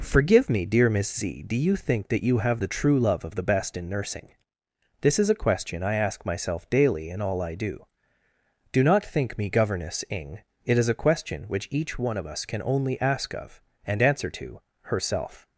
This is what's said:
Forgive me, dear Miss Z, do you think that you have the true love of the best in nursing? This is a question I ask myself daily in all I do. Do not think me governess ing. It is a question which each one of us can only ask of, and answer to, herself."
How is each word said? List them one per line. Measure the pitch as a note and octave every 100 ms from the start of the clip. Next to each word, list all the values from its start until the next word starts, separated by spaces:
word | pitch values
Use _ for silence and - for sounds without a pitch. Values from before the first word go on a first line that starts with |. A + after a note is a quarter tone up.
Forgive | - C#3+ D3 A3+ C4+
me, | A2
dear | F#2 A2+ A#2+
Miss | G#2 G2+
Z, | - G2+ B1+
do | D2
you | A#2 E3
think | G3+ - A2+ -
that | A2+
you | A2+ A#2+
have | A2+ A2+
the | F#2+
true | - D3 C#3
love | A2+ F2
of | E2
the | F#2
best | F2+ G2 - F#2
in | F2
nursing? | G2+ G2 - - _ _ _ _ _ _ _
This | D3 D3
is | G#3
a |
question | G#3+ A#2+ F#2 - E2+
I | F#2+ G#2+
ask | G#2 -
myself | - F2 - E2 _
daily | B2+ C#3+ D#2+ D#2+
in | F2+
all | G2+ F#2
I | E2+
do. | F2 G#2+ - - _ _ _ _ _ _ _ _
Do | C3
not | C#3 G3+
think | - D#3 B2 -
me | G#2
governess | A2 G#2+ F#2 D#2+ - -
ing. | F#2 C#2+ D#2 _ _
It | - A#2+
is | A#2
a | A2
question | D3 D#3+ - D#2
which | F#2+ G2 -
each | C#3+ D#3+ -
one | A#2+ G#2+
of | D#2
us | D#2+
can | - G#2+
only | - C3+ C3 B2+
ask | C3 C3 -
of, | - - - _ _
and | - G#2
answer | B2+ C#3 F2+
to, | - B1 - _ _
herself." | - F#2+ - F#2+ - - _